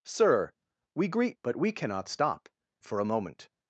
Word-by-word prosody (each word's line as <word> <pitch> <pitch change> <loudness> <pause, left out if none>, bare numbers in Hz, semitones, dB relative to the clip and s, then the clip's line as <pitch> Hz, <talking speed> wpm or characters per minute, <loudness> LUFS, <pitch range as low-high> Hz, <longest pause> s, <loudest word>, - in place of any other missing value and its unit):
"Sir, 465 +2 +4 0.4
we - - +2
greet 235 +5 +1
but 120 -1 -2
we 210 +2 +2
cannot 100 - -4
stop, 80 - 0 0.3
for 100 - -4
a 105 +1 0
moment. 105 -7 -3
120 Hz, 165 wpm, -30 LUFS, -, 0.4 s, Sir